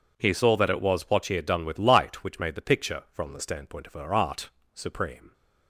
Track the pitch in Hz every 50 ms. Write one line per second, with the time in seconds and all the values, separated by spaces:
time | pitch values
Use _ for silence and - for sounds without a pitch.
0 | _ _ _ _ - 104 90 - 123 117 110 101 104 90 - - 98 98 92 85
1 | - _ 104 98 - - 98 85 78 - 92 85 80 80 80 - 101 120 127 107
2 | 73 - - - - 95 - - 87 82 76 - _ - 143 - - - 82 71
3 | - _ _ - 78 71 67 69 - - 87 73 69 _ - 73 71 - - 80
4 | 71 69 98 110 95 - - - - - _ _ _ _ _ - - 87 - -
5 | 98 76 - - - - _ _ _ _ _ _ _